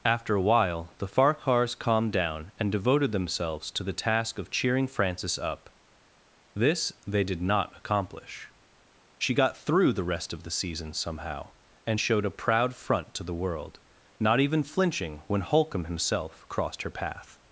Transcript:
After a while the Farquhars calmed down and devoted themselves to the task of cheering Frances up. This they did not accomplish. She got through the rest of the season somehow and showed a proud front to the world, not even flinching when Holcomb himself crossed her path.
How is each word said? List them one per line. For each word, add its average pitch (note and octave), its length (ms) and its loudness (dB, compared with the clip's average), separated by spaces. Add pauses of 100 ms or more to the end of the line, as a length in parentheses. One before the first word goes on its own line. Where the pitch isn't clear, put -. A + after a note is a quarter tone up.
After A#2 300 0
a G2 80 2
while F#2 560 2
the G2 100 -4
Farquhars C3 680 2
calmed A2+ 360 2
down E2+ 460 -2
and G#2 140 0
devoted B2 400 2
themselves F2 600 -2
to - 120 -6
the F#2 100 -2
task A2+ 460 -2
of F2 100 -8
cheering B2+ 380 0
Frances F#2 500 0
up. D#2+ 320 -6 (840)
This C#3 360 0 (140)
they G2+ 180 0
did F2+ 180 -2
not G2 360 0
accomplish. - 760 -4 (680)
She - 160 0
got C3 220 2
through D#3+ 360 2
the F#2+ 100 -2
rest E2+ 300 -2
of E2 80 -8
the F2+ 100 -10
season D#2+ 420 -6
somehow D#2 580 -6 (340)
and A2 160 0
showed G#2 240 2
a G2+ 60 0
proud A#2+ 440 0
front - 400 -2
to F#2 100 -8
the F2 100 -4
world, E2+ 460 -4 (380)
not A2 220 4
even C#3+ 240 2
flinching F#2 640 -2
when G2+ 140 2
Holcomb B2 440 2
himself E2+ 600 -4
crossed - 360 -4
her - 80 -6
path. - 480 -8 (120)